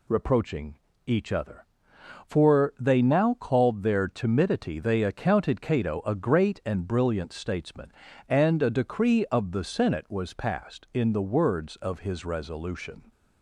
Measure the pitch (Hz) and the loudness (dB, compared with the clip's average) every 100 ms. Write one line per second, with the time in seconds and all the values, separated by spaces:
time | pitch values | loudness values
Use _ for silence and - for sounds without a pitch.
0 | _ 110 - 127 104 82 73 73 _ _ | _ -4 2 0 0 -8 -10 -14 _ _
1 | - 113 - 92 71 - _ _ _ - | -4 -4 0 -4 -4 -16 _ _ _ -20
2 | - - - 151 151 143 143 - 127 131 | -20 -20 -2 4 6 6 2 0 2 4
3 | 123 160 226 240 - 127 123 107 104 101 | 4 4 2 -2 0 2 4 2 0 0
4 | 95 - 113 120 190 98 - 78 107 113 | 0 -2 0 2 2 -2 -4 -6 -2 0
5 | 104 - 175 208 170 117 - 156 90 78 | 0 0 2 2 2 -4 0 -2 0 -4
6 | 107 104 107 156 202 196 - 101 87 117 | -4 -4 2 2 2 -2 -4 -4 0 0
7 | 127 104 82 - - 92 - - - _ | 0 0 -6 -8 -6 -6 -6 -18 -18 _
8 | - - - 135 156 165 127 113 120 - | -20 -20 -2 2 2 4 2 0 -4 0
9 | 240 233 - 120 98 95 87 - 240 90 | 2 2 2 0 0 -4 -4 0 0 0
10 | - 98 90 - 117 78 - - - 127 | -4 -8 -8 -6 -6 -6 -10 -20 -8 0
11 | 113 104 98 131 160 87 78 - 95 90 | 0 0 0 0 0 -2 -6 -8 -8 -6
12 | 98 87 85 82 78 78 85 85 - - | -6 -6 -4 -6 -6 -8 -6 -8 -10 -16
13 | - _ _ _ | -20 _ _ _